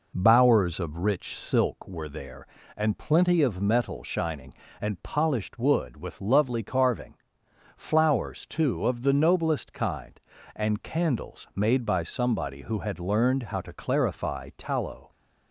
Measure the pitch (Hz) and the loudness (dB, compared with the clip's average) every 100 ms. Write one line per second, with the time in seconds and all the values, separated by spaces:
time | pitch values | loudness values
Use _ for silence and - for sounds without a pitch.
0 | _ 90 101 120 127 113 90 - 85 82 | _ 2 6 8 8 6 4 0 -4 0
1 | 98 98 - - - 120 85 - - 87 | 0 0 -6 -10 0 2 2 -2 -10 -6
2 | 78 71 67 67 - - - - 107 - | -6 -6 -10 -12 -16 -20 -20 -2 -2 -2
3 | - 160 180 175 135 90 101 117 110 69 | 2 2 4 2 2 0 2 2 0 -8
4 | - - 82 76 65 - - - 107 98 | -6 -4 -4 -4 -10 -18 -20 -6 -4 -4
5 | - - 160 127 - - 131 120 64 69 | -4 -2 0 -2 -4 -2 2 2 0 -8
6 | 85 - 98 139 135 120 101 131 127 92 | -10 -6 2 2 2 -4 -2 0 2 0
7 | 69 - _ _ _ _ - _ - 156 | -8 -18 _ _ _ _ -20 _ 0 2
8 | 160 120 73 - - - 151 82 107 120 | 4 2 -2 -10 -10 0 0 2 0 0
9 | 131 139 160 180 160 147 - - 107 73 | 2 2 2 2 0 -2 -4 -4 -4 -4
10 | 57 - _ - - - 107 107 - 160 | -10 -20 _ -20 -20 -2 0 0 -2 0
11 | 170 110 57 - - - 101 127 110 92 | 0 0 -4 -12 -10 0 2 2 2 -2
12 | 82 - 123 104 73 69 73 107 107 85 | -2 -2 0 0 -2 -6 -4 -4 -2 -4
13 | 87 104 123 135 113 95 87 - - 143 | 0 2 2 0 -2 -6 -6 -10 -2 0
14 | 113 - 87 69 67 - - 135 87 67 | 0 -2 -4 -4 -8 -12 -6 -4 -4 -8
15 | - _ _ _ _ | -16 _ _ _ _